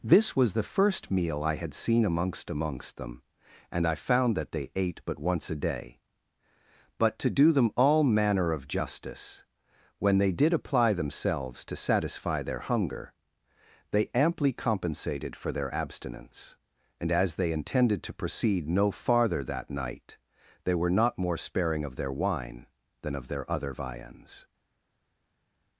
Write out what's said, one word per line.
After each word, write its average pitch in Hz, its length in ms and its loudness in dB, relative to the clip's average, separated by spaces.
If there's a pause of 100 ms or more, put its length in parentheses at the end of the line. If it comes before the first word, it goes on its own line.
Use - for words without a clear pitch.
This 175 320 4
was 120 180 2
the 104 100 0
first - 480 -2
meal 82 320 0
I 78 120 2
had 78 200 -6
seen 117 300 2
amongst 87 440 -2
amongst 76 480 -4
them, 60 240 -10 (500)
and 85 160 0
I 80 60 2
found 123 420 0
that 80 160 -4
they 71 240 -4
ate 92 300 -2
but 80 140 -4
once 85 320 -2
a 80 40 -2
day: 69 440 -4 (960)
but 113 220 2
to 131 100 2
do 139 220 6
them 131 260 4
all 147 260 6
manner 104 480 4
of 69 160 -2
justice, - 760 -6 (560)
when 98 180 4
they 98 140 4
did 139 220 2
apply 120 400 2
themselves 76 720 -2
to 76 100 -6
satisfy 80 680 -2
their 67 200 -6
hunger, 76 520 -2 (760)
they 107 240 2
amply 143 360 2
compensated 78 840 -2
for - 160 -4
their 69 200 -2
abstinence; 65 840 -8 (440)
and 82 120 -2
as 87 240 0
they 87 160 0
intended 104 500 0
to - 180 -10
proceed 90 480 0
no 98 220 2
farther 101 540 0
that 64 260 -6
night, 65 480 -6 (460)
they 90 100 0
were 87 180 2
not 110 280 2
more 87 180 0
sparing 82 460 -2
of 67 120 -6
their 67 160 -4
wine 67 540 -4 (380)
than 76 100 -2
of 65 140 -6
their 69 240 -6
other 71 200 -2
viands. 60 760 -10 (1300)